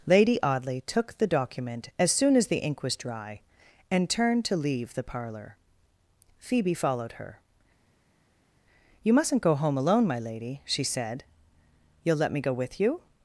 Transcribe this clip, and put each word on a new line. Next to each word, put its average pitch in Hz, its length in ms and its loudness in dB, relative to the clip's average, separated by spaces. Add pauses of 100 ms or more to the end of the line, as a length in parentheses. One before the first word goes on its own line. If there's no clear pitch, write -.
Lady 214 340 6
Audley 131 460 -2
took - 320 -4
the 214 80 2
document 123 720 -4
as 175 120 4
soon 269 240 4
as 240 120 4
the 170 100 0
ink 147 240 -4
was 127 140 -4
dry, 107 460 -10 (500)
and 185 180 0
turned 233 360 2
to 208 100 0
leave 139 400 -4
the 131 80 -4
parlor. 110 540 -10 (800)
Phoebe 196 340 -2
followed 123 400 -2
her. 104 260 -16 (1600)
"You 214 100 4
mustn't 277 300 4
go 160 140 4
home 143 200 0
alone, 190 320 4
my 123 100 0
lady," 113 460 -8
she - 200 -4
said. 123 400 -6 (760)
"You'll 160 140 2
let 147 160 0
me 147 80 -2
go 131 140 -2
with 123 260 -6
you?" 254 220 2 (220)